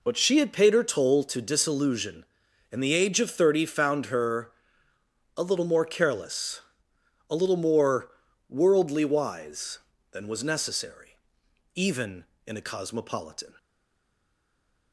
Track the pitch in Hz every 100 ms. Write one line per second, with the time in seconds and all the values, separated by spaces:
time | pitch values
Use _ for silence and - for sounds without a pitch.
0 | - 233 - 294 269 - 208 226 - -
1 | 131 143 135 127 104 147 - 139 143 117
2 | 104 80 - _ _ _ _ 113 135 160
3 | 202 185 240 - 160 151 160 - 147 147
4 | 110 123 117 117 117 _ _ _ _ _
5 | _ _ _ - 175 185 175 165 160 -
6 | 165 110 82 - - - _ _ _ _
7 | _ _ _ 156 185 180 160 156 139 127
8 | - _ _ _ _ 127 180 196 160 147
9 | 147 151 131 85 78 73 - - _ _
10 | _ 92 104 110 139 156 - - - -
11 | - _ _ _ _ _ _ - 196 131
12 | 107 90 - _ - 107 - 107 95 113
13 | 107 110 78 - - - _ _ _ _
14 | _ _ _ _ _ _ _ _ _